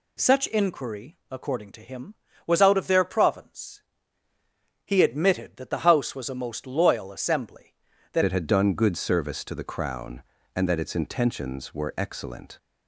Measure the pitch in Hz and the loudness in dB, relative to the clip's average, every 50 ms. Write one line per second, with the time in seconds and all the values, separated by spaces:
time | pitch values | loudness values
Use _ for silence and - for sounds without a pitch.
0 | _ _ _ - - - - - - - - 214 202 190 180 - 135 117 107 104 | _ _ _ -4 2 2 2 2 2 -2 0 0 0 0 -2 -4 -6 -6 -6 -8
1 | 113 147 - _ _ _ 135 127 - - 131 113 107 104 - - 104 - 131 123 | -10 -14 -20 _ _ _ -12 -6 -4 -4 -4 -4 -4 -12 -16 -18 -12 -10 -10 -10
2 | 131 185 - _ _ _ _ _ _ - 170 165 202 190 202 196 156 156 185 185 | -10 -12 -16 _ _ _ _ _ _ 0 4 6 6 6 6 4 2 4 2 2
3 | 180 185 - 226 214 156 - 92 - _ _ - - - - - _ _ _ _ | 2 2 2 2 2 2 2 -2 -20 _ _ -18 -18 -18 -18 -20 _ _ _ _
4 | _ _ _ _ _ _ _ _ _ _ _ _ _ _ _ _ _ _ 202 190 | _ _ _ _ _ _ _ _ _ _ _ _ _ _ _ _ _ _ 4 4
5 | 170 139 120 143 170 196 180 - 113 - _ - 131 - 139 127 - 175 165 147 | 4 4 2 2 2 2 2 0 -4 -14 _ -14 -6 -6 -6 2 4 4 4 4
6 | 127 - - 139 120 - 131 127 127 120 113 - - 127 127 147 175 170 127 110 | 2 -4 -8 -8 -8 -6 -6 -6 -6 -6 -8 -10 -12 -4 0 4 4 4 4 2
7 | 98 95 98 - - - 160 143 120 - - - _ _ _ _ _ _ _ _ | -4 -12 -10 -8 -2 0 0 0 -2 -8 -14 -20 _ _ _ _ _ _ _ _
8 | _ _ _ 165 101 92 90 95 82 - 107 98 98 101 87 85 113 107 87 - | _ _ _ 0 2 2 2 0 2 2 4 4 4 2 2 4 2 2 2 0
9 | - - 90 87 73 73 73 - - - 80 73 73 - - - 80 69 65 62 | -2 0 0 0 0 -2 -6 -8 -8 -8 -8 -8 -8 -8 -6 -4 -4 -4 -4 -6
10 | 57 57 60 62 - _ _ _ _ _ _ 95 92 87 87 78 80 - - 87 | -8 -10 -12 -12 -14 _ _ _ _ _ _ -2 0 0 0 0 -2 -2 -2 -4
11 | 78 - - - 123 123 - - 73 65 65 67 - - - 73 76 - - - | -4 -2 -2 0 0 0 0 -2 -6 -6 -6 -8 -10 -10 -6 -6 -6 -4 -4 -6
12 | 98 - - - - 65 60 50 50 - - _ _ _ _ _ _ | -6 -6 -8 -12 -10 -10 -10 -12 -14 -18 -20 _ _ _ _ _ _